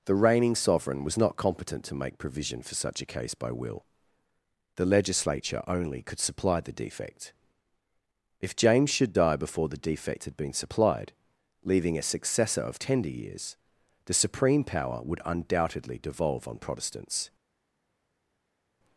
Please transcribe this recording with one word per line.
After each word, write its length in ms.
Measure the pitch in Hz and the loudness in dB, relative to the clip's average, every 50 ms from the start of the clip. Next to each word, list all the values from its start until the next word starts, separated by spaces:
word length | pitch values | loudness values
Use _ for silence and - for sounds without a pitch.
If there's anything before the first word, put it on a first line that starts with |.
| _ | _
The 100 | - 98 | 2 4
reigning 400 | 98 110 113 117 120 120 120 117 | 6 6 6 8 6 6 4 2
sovereign 480 | - - 107 87 80 - - 67 69 71 | 2 4 4 4 4 2 -2 -4 -2 -2
was 140 | 73 82 | -2 2
not 200 | 107 113 - - | 2 2 2 2
competent 480 | - - 98 87 - 87 - - 62 - | 2 0 0 0 0 -6 -8 -8 -8 -6
to 100 | - 76 | -8 -6
make 220 | 67 67 65 - | -6 -6 -6 -6
provision 460 | _ - 73 64 73 71 - 64 60 62 | _ -10 -8 -6 -6 -6 -6 -6 -8 -10
for 100 | - - | -8 -6
such 300 | - - 67 - - - | -4 -4 -4 -4 -6 -10
a 20 | |
case 300 | - - - 60 60 - | -8 -6 -6 -6 -6 -6
by 160 | _ 62 60 | _ -6 -6
will. 340 | 60 60 62 57 50 50 _ _ _ _ _ _ _ _ _ _ _ _ _ _ _ _ _ _ _ | -4 -4 -6 -6 -8 -10 _ _ _ _ _ _ _ _ _ _ _ _ _ _ _ _ _ _ _
The 100 | - 90 | 0 4
legislature 760 | 92 101 101 95 98 92 - - 82 71 67 - - - - - | 6 6 6 4 4 -2 0 0 0 -2 -2 -4 -4 -6 -4 -2
only 340 | - 90 90 87 76 67 62 | -2 -2 0 0 -2 -4 -6
could 180 | - - - - | -8 -10 -6 -4
supply 400 | - - - - - 98 87 85 | -4 -4 -4 0 2 2 2 2
the 140 | - - - | 0 -4 -8
defect. 600 | - 57 - - - 50 - _ _ - - _ _ _ _ _ _ _ _ _ _ _ _ _ _ _ _ _ _ _ _ _ _ | -8 -8 -8 -6 -10 -10 -10 _ _ -18 -18 _ _ _ _ _ _ _ _ _ _ _ _ _ _ _ _ _ _ _ _ _ _
If 160 | - 92 - | -8 -8 0
James 340 | - - 113 113 131 143 139 | 6 6 8 8 8 6 4
should 240 | - - 135 107 | 4 2 2 4
die 240 | 85 101 85 80 76 | 6 4 4 4 4
before 320 | 67 76 - - 85 80 | 0 -2 -4 -2 -2 -2
the 160 | 73 76 71 - | -2 -2 -4 -4
defect 400 | 82 78 - - 80 - - - | -4 -4 -2 -4 -8 -8 -8 -10
had 140 | - 65 | -12 -8
been 160 | - 73 69 67 | -6 -8 -6 -6
supplied, 580 | - - - - - 110 101 71 53 50 - _ _ _ _ _ _ _ _ _ _ _ | -8 -8 -4 2 4 4 4 4 0 -6 -12 _ _ _ _ _ _ _ _ _ _ _
leaving 340 | 92 95 92 82 87 82 | 2 2 4 4 2 0
a 40 | 76 | 0
successor 600 | - - - 80 - - - - 113 107 - - | -2 -4 -4 -4 -4 -2 0 0 0 0 0 -4
of 180 | 55 60 - - | -4 -4 -8 -8
tender 300 | - - 135 131 98 73 | -2 -2 0 0 0 -4
years, 480 | 64 60 53 50 50 - - - - _ _ _ _ _ _ _ _ _ _ | -6 -8 -10 -10 -12 -12 -12 -14 -14 _ _ _ _ _ _ _ _ _ _
the 80 | - 90 | -2 0
supreme 500 | - - 101 - - 139 131 143 147 131 | 0 0 0 2 2 4 6 6 4 2
power 380 | - - 80 67 62 62 58 58 | 0 -2 -2 -2 -2 -4 -6 -4
would 180 | 69 85 82 - | -4 -6 -4 -2
undoubtedly 720 | 80 85 87 82 _ 92 85 82 80 - 78 - 60 62 | -4 -4 -4 -2 _ 2 2 2 0 -2 -6 -8 -8 -12
devolve 500 | 60 - 76 69 - 82 76 67 60 - | -8 -8 -10 -4 -2 0 0 0 -2 -6
on 120 | 58 57 60 | -10 -12 -10
Protestants. 680 | - - 67 - - - - 50 - _ - - - - _ _ _ _ _ _ _ _ _ _ _ _ _ _ _ _ _ _ _ _ _ _ _ _ _ _ _ _ _ _ _ _ _ | -8 -8 -6 -6 -8 -10 -10 -12 -10 _ -8 -8 -8 -8 _ _ _ _ _ _ _ _ _ _ _ _ _ _ _ _ _ _ _ _ _ _ _ _ _ _ _ _ _ _ _ _ _